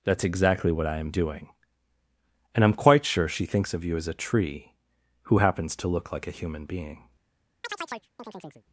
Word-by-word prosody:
"That's 95 -1 0
exactly 95 -2 +2
what 80 -1 -2
I 75 0 -3
am 80 -1 -7
doing. 80 -4 -4 1.1
And 115 - +5
I'm 105 0 +7
quite 145 +5 +7
sure 85 -3 +1
she - - -3
thinks 100 -1 -1
of 85 0 -5
you 85 -1 -2
as 80 0 -5
a 80 - -4
tree 85 -11 -3 0.5
who - - +4
happens 80 -1 +1
to 90 - -5
look 85 -1 -3
like - - -7
a - - -10
human 75 -3 -9
being." 80 -2 -11
85 Hz, 170 wpm, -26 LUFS, 80-95 Hz, 1.1 s, I'm